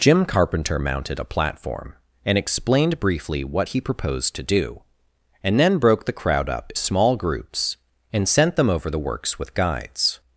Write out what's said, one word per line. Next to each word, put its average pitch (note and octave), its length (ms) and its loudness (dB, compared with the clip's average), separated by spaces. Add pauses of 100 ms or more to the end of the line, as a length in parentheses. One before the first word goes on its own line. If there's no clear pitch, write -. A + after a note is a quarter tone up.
Jim F3+ 240 6
Carpenter E2+ 540 0
mounted C#2 400 -4
a - 60 -8
platform - 680 -6 (320)
and G2+ 100 0
explained C#3 640 0
briefly D#2+ 440 -2
what D#2 260 -2
he B2+ 140 -2
proposed C#2 520 -4
to - 100 -10
do D#2+ 380 0 (640)
and G2+ 160 2
then F#3 180 4
broke A#2 280 4
the - 80 -2
crowd C#2 360 0
up A#1+ 260 -8
small G#2+ 400 2
groups - 600 -4 (360)
and G2+ 160 0
sent E3 260 2
them C3+ 140 2
over E2 220 -2
the D#2 80 -2
works C2 400 -6
with - 160 -10
guides. - 640 -2 (180)